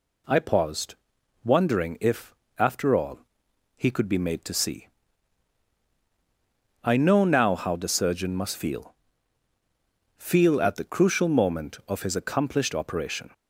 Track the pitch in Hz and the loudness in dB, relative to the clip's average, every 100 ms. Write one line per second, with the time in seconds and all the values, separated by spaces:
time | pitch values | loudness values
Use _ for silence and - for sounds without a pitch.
0 | _ _ - 143 - 98 80 78 - - | _ _ 0 0 2 2 2 -6 -12 -16
1 | _ _ _ _ 113 147 180 101 82 82 | _ _ _ _ 2 2 4 0 -2 0
2 | 110 117 - _ _ - 120 - 143 104 | 0 0 -8 _ _ 0 0 2 2 2
3 | 71 - _ _ _ _ _ _ 131 127 | 0 -10 _ _ _ _ _ _ -2 0
4 | 104 95 87 82 - - - - - _ | 0 0 -2 -4 -6 -4 -4 -6 -16 _
5 | _ _ _ _ _ _ _ _ _ _ | _ _ _ _ _ _ _ _ _ _
6 | _ _ _ _ _ _ _ _ - 123 | _ _ _ _ _ _ _ _ 0 2
7 | 156 202 190 139 110 90 95 85 90 - | 4 4 4 4 2 0 -2 -4 -4 -2
8 | 92 90 92 92 92 - 82 64 - _ | 0 -2 -4 -4 -6 -6 -6 -6 -10 _
9 | _ _ _ _ _ _ _ _ _ _ | _ _ _ _ _ _ _ _ _ _
10 | _ _ - 180 170 139 101 - - - | _ _ 0 4 4 4 0 -2 -10 2
11 | 185 - 175 139 95 82 76 - - 98 | 2 2 2 2 2 0 -8 -14 -8 -6
12 | 95 90 - - 139 143 127 80 - 85 | -4 -6 -4 -4 -2 -4 -4 -6 -6 -6
13 | 69 - - _ | -6 -8 -12 _